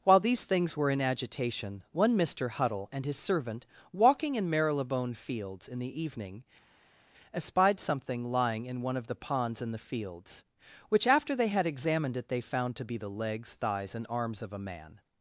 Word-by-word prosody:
While 190 0 +10
these 235 +4 +1
things 175 -4 +1
were 145 -2 +2
in 135 0 +2
agitation, 120 -6 -2
one 215 +8 +4
Mister 145 -8 0
Huddle 110 -4 -1
and 135 0 -5
his 145 -1 -3
servant 125 - -2 0.3
walking 275 - +6
in 205 -8 0
Marylebone 140 -5 +1
Fields 100 -5 -8
in 125 - -8
the 130 +5 -5
evening, 115 -8 -7 0.9
espied 190 +1 +3
something 130 -4 -3
lying 120 -2 +1
in 125 0 -6
one 130 +1 -2
of 120 -3 -5
the - - -4
ponds 120 -5 -2
in 120 -2 -4
the 110 0 -8
fields, 95 -7 -8 0.4
which 215 +2 +5
after 285 +2 +6
they 240 -4 +3
had 195 -4 +2
examined 150 -2 0
it 125 - -6
they 125 -1 -1
found 125 0 -2
to 130 - -6
be 115 +1 -5
the 105 -3 -8
legs, 110 +2 -5
thighs, 100 0 -3
and 115 -1 -6
arms 115 -2 -3
of 110 -3 -8
a 100 -1 -8
man. 80 -5 -12
125 Hz, 190 wpm, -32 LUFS, 115-160 Hz, 0.9 s, While